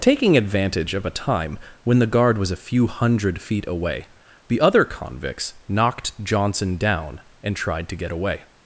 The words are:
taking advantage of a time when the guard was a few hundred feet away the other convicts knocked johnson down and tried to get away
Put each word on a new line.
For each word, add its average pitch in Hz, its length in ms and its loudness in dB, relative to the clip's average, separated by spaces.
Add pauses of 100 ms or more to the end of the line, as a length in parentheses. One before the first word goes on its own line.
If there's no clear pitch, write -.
taking 247 340 4
advantage 95 600 0
of 98 100 -4
a - 60 -2
time 80 480 -4 (240)
when 120 160 4
the 117 80 4
guard 117 320 4
was 95 100 0
a 90 60 -2
few 120 320 0
hundred 104 520 0
feet - 280 -4
away 85 400 -4 (400)
the 117 120 0
other 185 240 6
convicts - 720 -8 (140)
knocked 110 560 0
johnson 101 520 0
down 85 460 -2 (220)
and 104 120 -4
tried 85 340 -4
to 92 60 -8
get 85 160 -6
away 85 300 -4 (240)